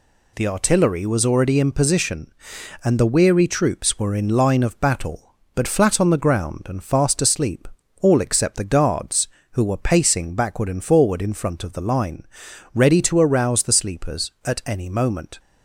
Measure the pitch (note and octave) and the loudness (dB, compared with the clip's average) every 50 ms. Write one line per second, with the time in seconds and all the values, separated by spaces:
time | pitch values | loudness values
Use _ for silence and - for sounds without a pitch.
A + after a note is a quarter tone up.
0 | _ _ _ _ _ _ _ - A2 G2+ F#2+ F#2+ - - E3 F#3+ E3+ A#2 F2 E2+ | _ _ _ _ _ _ _ -4 -4 -4 -2 -2 2 2 4 4 4 2 2 -2
1 | F#2+ G#2+ A2+ A#2 A2 B2 B2 B2+ C3 C3 C3+ C#3 C#3 C#3 - C#3+ C#3+ C#3 F3+ F3 | -2 -2 0 0 2 2 2 2 2 2 2 2 2 2 2 0 0 2 2 0
2 | - - F2+ D#2 - _ _ _ - - - - - - - - - A#2 A#2+ A#2 | -2 -4 -6 -10 -12 _ _ _ -20 -20 -18 -16 -16 -18 -18 -6 -2 -2 2 2
3 | A#2 A#2 A#2+ D#3+ F3+ F#3 F3+ F3 F3 E3+ - - C3 A#2+ - _ - - - - | 2 2 4 4 4 6 6 4 2 2 0 -2 -2 -2 -2 _ -4 -6 -4 -2
4 | G#2+ G2+ G2+ G#2 G#2 G#2 A2 B2 C3 C3+ C3 B2+ B2 A2+ - _ - C#3+ B2+ - | -4 -2 -2 -2 0 0 2 2 2 4 2 2 0 -2 -2 _ -2 -2 -2 -2
5 | - D#2+ D2+ - _ _ _ _ _ _ _ - B2 - - - G#3 G#3+ - - | -6 -10 -10 -12 _ _ _ _ _ _ _ -4 -4 -2 2 2 2 2 2 2
6 | F#3+ F3 E3+ D3 C3 D3+ C3+ G#2 E2+ D#2+ E2 D#2+ - - F#2+ F#2 - - - C3+ | 2 2 2 2 2 0 0 0 -2 -6 -10 -12 -12 -12 -12 -12 -4 -2 0 0
7 | C#3+ C#3 - - - - - - D3+ G#2+ D#2+ - _ - - _ _ _ _ _ | 2 0 0 0 0 0 0 0 -2 -4 -4 -8 _ -18 -18 _ _ _ _ _
8 | - F#3+ F3+ B2 F#2 - - - - - _ - G2+ G2 C3+ C#3+ D3+ B2 E2+ - | 4 4 4 4 2 0 -2 -2 -2 -2 _ -8 -4 0 2 2 2 2 0 -4
9 | - - - - - - _ _ _ _ - B2+ A2 G2+ G2 - - - E3+ F3 | -6 -4 -4 -4 -4 -4 _ _ _ _ -4 -2 -2 -2 -2 -4 0 2 2 2
10 | D3+ - - F#2 E2+ E2 F2 G#2 A#2+ A2 - - A2 F#2+ F#2 F#2 - - D#3+ E3 | 2 2 -2 -2 -4 -6 -4 -4 -4 -4 -4 -6 -6 -4 -6 -8 0 2 4 4
11 | C#3+ G#2 F#2 F2 G2 G#2 G#2 - - G2 F2 E2 - E2+ - F2 F2 G#2 B2+ C3+ | 4 2 0 -2 -4 -6 -6 -4 -6 -6 -6 -6 -10 -10 -8 -8 -4 -2 -2 -2
12 | A2 E2+ D#2 C2+ - - - - - - - - - - _ A2+ B2 C#3+ D#3+ F3 | -2 -4 -8 -14 -18 -20 -20 -20 -20 -20 -20 -20 -20 -8 _ 2 4 4 4 4
13 | E3+ - E3+ E3+ E3 D3+ C3+ B2+ B2 B2 B2 A2+ - - A#2 - - G#2 F2 E2 | 2 2 2 2 2 4 2 0 0 0 -2 -2 0 0 0 -2 -2 -4 -10 -8
14 | - F2 D2+ D#2+ - - _ _ _ C#3 B2 - - - A2 F#2 F2+ F2+ F#2 A2+ | -8 -8 -6 -8 -8 -10 _ _ _ -6 -6 -6 -6 -8 -8 -8 -8 -6 -4 -2
15 | B2+ B2+ G#2 E2 E2 _ - - _ _ _ _ | -2 -2 -2 -6 -8 _ -18 -20 _ _ _ _